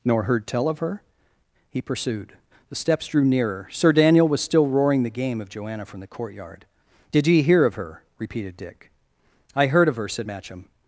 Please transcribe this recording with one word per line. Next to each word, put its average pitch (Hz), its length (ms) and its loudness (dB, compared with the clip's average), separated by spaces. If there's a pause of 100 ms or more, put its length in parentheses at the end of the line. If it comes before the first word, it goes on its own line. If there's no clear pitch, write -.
"Nor 117 200 0
heard 113 240 -2
tell 127 200 -4
of 156 120 -6
her?" 175 240 -8 (640)
he 127 120 -6
pursued. 113 520 -8 (360)
The 135 60 -16
steps - 320 -2
drew 147 160 2
nearer. 117 480 0
Sir 165 220 2
Daniel 160 340 6
was 147 140 -2
still 156 240 2
roaring 139 380 2
the 120 60 -2
game 123 300 -6
of 98 100 -10
Joanna 107 360 -10
from 98 140 -16
the 95 80 -14
courtyard. 98 580 -14 (460)
"Did 147 160 2
ye 165 140 6
hear 160 240 4
of 113 100 0
her?" 85 280 -12 (140)
repeated 101 400 -10
Dick. - 340 -16 (640)
"I 139 120 4
heard 160 200 4
of 127 100 -2
her," 107 100 -6
said 107 200 -8
Matcham. 95 440 -14 (180)